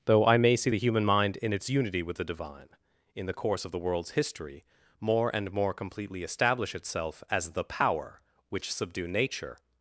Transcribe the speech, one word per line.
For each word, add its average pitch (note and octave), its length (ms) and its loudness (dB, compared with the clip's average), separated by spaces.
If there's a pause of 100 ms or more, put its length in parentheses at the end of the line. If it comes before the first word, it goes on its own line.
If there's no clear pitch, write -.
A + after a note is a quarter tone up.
Though A2 200 6
I A2+ 120 8
may A#2+ 180 6
see B2 140 0
the A2+ 120 2
human A2+ 260 2
mind G2+ 320 4
in A2 160 -2
its G2+ 180 -4
unity A2 340 0
with E2 140 -6
the F#2 80 -4
divine, D2+ 440 -10 (460)
in G2 120 -6
the F#2 60 -6
course G2+ 320 -2
of F2+ 60 -10
the F2 80 -6
world's F2 320 -2
history, D2+ 540 -6 (360)
more A2+ 340 2
and G2 180 -2
more G2+ 200 0
completely G2 500 -8
establish B2 520 0
itself E2 560 -6
as E2+ 220 0
the F2+ 120 -2
power E2 560 -2 (280)
which - 240 -6
subdue F2+ 360 -4
nature F#2 480 -2 (240)